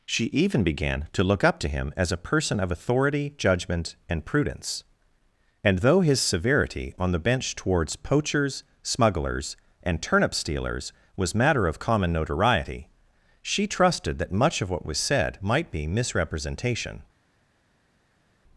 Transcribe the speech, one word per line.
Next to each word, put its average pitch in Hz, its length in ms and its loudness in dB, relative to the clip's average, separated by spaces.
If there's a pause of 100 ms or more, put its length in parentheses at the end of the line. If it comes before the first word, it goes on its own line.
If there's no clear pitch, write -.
She - 200 -2
even 151 380 2
began 73 500 0
to 98 100 2
look 95 200 2
up - 160 2
to - 80 -4
him 71 280 -4
as 90 160 0
a 87 60 -2
person 147 420 -2
of 92 120 -2
authority, 143 680 0
judgment, 87 580 0 (140)
and 82 160 -2
prudence; - 580 -2 (800)
and 95 160 4
though 143 220 6
his 147 200 4
severity 90 760 0
on 92 140 0
the 87 80 2
bench 123 380 0
towards 87 400 0
poachers, 143 680 0 (180)
smugglers, 71 760 0 (260)
and 85 180 -2
turnip 185 320 2
stealers 64 600 -4 (240)
was 95 180 -2
matter 120 320 4
of 78 120 -2
common 98 340 2
notoriety, 78 760 0 (540)
she - 260 -2
trusted 175 520 0
that 85 120 -4
much 127 300 0
of 98 80 -4
what 90 160 -4
was 78 140 -4
said 107 420 0
might 120 300 -2
be 76 140 -4
misrepresentation. 82 1200 -4 (1500)